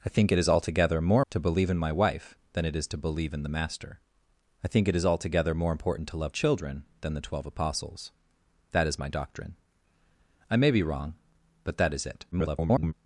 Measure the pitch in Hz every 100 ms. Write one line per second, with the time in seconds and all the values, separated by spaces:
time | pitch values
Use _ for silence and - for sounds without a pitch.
0 | - - 104 90 82 82 - 82 82 80
1 | 85 113 143 - 85 85 92 87 80 78
2 | 104 - - - _ - 82 76 - 76
3 | 80 78 78 73 73 78 80 - - -
4 | _ _ _ _ _ _ - 113 98 87
5 | 87 82 85 82 80 80 85 78 - 82
6 | 78 80 78 - 151 120 71 69 - _
7 | 78 76 - 73 73 - 78 73 - -
8 | - _ _ _ _ _ _ 87 80 71
9 | 71 76 67 - 82 - _ _ _ _
10 | _ _ _ _ _ 113 143 117 78 69
11 | 73 80 _ _ _ _ - - 85 71
12 | - - - 87 78 76 80 123 80 -